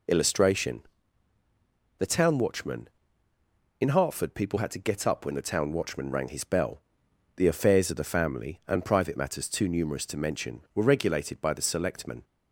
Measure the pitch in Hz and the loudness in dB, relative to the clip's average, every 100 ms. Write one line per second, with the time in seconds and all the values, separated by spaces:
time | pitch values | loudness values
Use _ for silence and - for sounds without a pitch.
0 | - 85 73 - 95 98 - 57 - _ | 2 2 2 4 4 4 -4 -8 -14 _
1 | _ _ _ _ _ _ _ _ _ _ | _ _ _ _ _ _ _ _ _ _
2 | - - 170 143 101 - - 58 60 _ | -2 4 4 4 0 -2 -6 -8 -10 _
3 | _ _ _ _ _ _ _ _ 131 160 | _ _ _ _ _ _ _ _ 2 4
4 | 180 - 82 - 101 104 107 92 101 101 | 2 -2 -6 -2 -2 0 -2 -2 -2 0
5 | 113 - 73 71 - 85 76 82 - - | 0 0 -4 -6 -2 -2 0 -2 -4 -6
6 | 67 67 65 67 - 92 64 - _ _ | -4 -4 -4 -8 0 0 0 -6 _ _
7 | _ _ _ - 90 - 107 98 90 80 | _ _ _ 2 2 4 4 4 4 -4
8 | 73 87 80 64 64 82 - 95 - 101 | -2 0 0 -2 -8 -12 -4 -4 2 2
9 | 82 71 67 - - - 98 85 78 69 | 2 -4 -6 -6 -8 -2 0 0 -2 -4
10 | - 73 76 71 - 58 _ - 110 139 | -6 -4 -4 -4 -8 -10 _ 0 4 4
11 | 101 76 73 - 78 76 - 85 87 - | 2 0 -4 -4 -2 -2 -2 -2 -2 -4
12 | - - - _ _ | -12 -12 -14 _ _